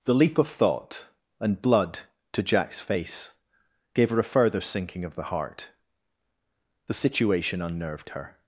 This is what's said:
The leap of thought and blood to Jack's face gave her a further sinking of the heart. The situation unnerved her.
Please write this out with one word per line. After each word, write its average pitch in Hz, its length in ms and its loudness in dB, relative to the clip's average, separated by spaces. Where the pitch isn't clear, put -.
The 123 100 2
leap 156 240 4
of 147 80 2
thought - 640 -2
and 104 220 0
blood 101 380 2
to - 100 -2
Jack's 95 400 0
face - 540 -4
gave 117 180 4
her 113 80 2
a 113 40 2
further 113 380 2
sinking 90 420 -4
of 87 120 -10
the 76 120 -10
heart. - 440 -8
The 151 60 0
situation 98 680 2
unnerved 85 500 -6
her. - 260 -12